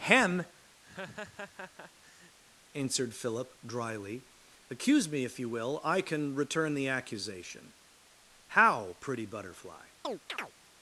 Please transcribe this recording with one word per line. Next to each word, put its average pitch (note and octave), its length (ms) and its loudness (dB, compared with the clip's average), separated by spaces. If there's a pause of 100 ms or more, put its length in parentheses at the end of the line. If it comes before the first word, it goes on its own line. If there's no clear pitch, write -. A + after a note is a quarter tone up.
"Hem," F#3 420 6 (2250)
answered C3 400 0
Philip, A#2+ 480 -4
dryly, A2+ 600 -6 (460)
"accuse A3+ 400 4
me C#3 160 2
if - 120 -6
you A#2+ 120 -4
will, A#2+ 340 -2
I E3+ 160 4
can D3+ 340 -2
return D3 400 0
the C#3 140 0
accusation." G#2 840 -6 (760)
"How, C#3 540 4
pretty A#2+ 240 -4
butterfly?" F#2+ 640 -12 (920)